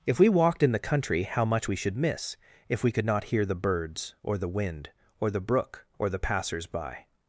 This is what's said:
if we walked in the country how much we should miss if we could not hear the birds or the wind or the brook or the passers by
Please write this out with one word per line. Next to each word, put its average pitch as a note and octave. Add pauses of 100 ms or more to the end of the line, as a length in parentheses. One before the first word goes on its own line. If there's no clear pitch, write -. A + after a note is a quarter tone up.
if B2
we G3+
walked E3+
in C3
the A2
country A#2
how A2+
much A2+
we G2+
should G2+
miss - (300)
if A#2
we A#2+
could G#2+
not G#2
hear G#2+
the F#2+
birds E2+
or G#2
the F2+
wind F2 (300)
or G#2+
the G2
brook - (120)
or G#2
the F#2+
passers F#2
by C#2+ (240)